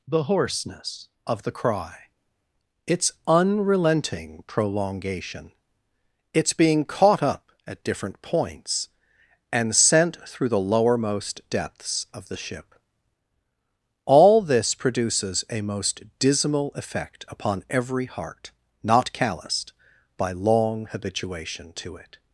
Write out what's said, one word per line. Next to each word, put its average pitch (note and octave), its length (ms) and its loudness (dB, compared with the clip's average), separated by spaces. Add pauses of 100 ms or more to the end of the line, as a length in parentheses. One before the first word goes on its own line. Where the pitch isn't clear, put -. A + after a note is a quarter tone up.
The D#3 160 0
hoarseness - 840 -4 (180)
of A#2 160 -4
the - 80 -4
cry, G2 540 -4 (840)
its - 240 0 (160)
unrelenting E3 1200 2
prolongation, G2 1040 -4 (800)
its D#3+ 200 0
being D#3 320 4
caught F#3+ 360 4
up - 300 -2 (140)
at - 180 -14
different G2+ 380 -6
points, - 680 -6 (600)
and A2+ 240 -2
sent E3 420 4 (120)
through C3 200 -2
the A2 100 2
lowermost A2 920 0
depths - 640 -6
of G2 160 -18
the F#2+ 80 -8
ship; - 380 -14 (1300)
all G3 380 8
this C3 320 2
produces A#2 760 -2
a A2 140 -4
most G2+ 400 -4 (160)
dismal C#3+ 560 0
effect - 560 -10
upon G2 400 -4
every B2+ 380 -2
heart - 440 -12 (320)
not A#2 300 4
calloused - 580 -4 (460)
by F#2 160 -2
long A2 540 0
habituation F#2 840 -10
to E2 240 -14
it. - 220 -20 (160)